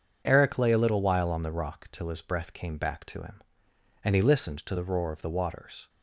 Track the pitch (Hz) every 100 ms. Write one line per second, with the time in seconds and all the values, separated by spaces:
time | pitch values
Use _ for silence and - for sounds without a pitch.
0 | _ _ - 135 139 - 120 113 113 104
1 | 98 90 87 82 80 82 76 - - -
2 | 82 82 - 87 80 - 87 76 78 73
3 | - - 82 95 _ _ _ _ _ _
4 | 104 98 113 147 - 73 - 90 90 90
5 | 85 78 87 87 87 - - - - _